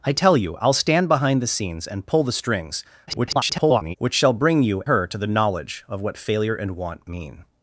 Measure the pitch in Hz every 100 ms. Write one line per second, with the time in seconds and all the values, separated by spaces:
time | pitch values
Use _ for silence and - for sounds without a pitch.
0 | - 139 190 151 87 82 120 135 - 160
1 | 180 147 139 135 120 - 98 82 - 101
2 | - 160 131 - - 104 80 - - -
3 | - - 120 - - - 156 120 80 87
4 | 123 - 139 113 151 160 117 95 - 117
5 | 87 107 104 104 107 87 73 - - 98
6 | 101 - - 107 107 110 98 87 87 82
7 | - 87 76 - - _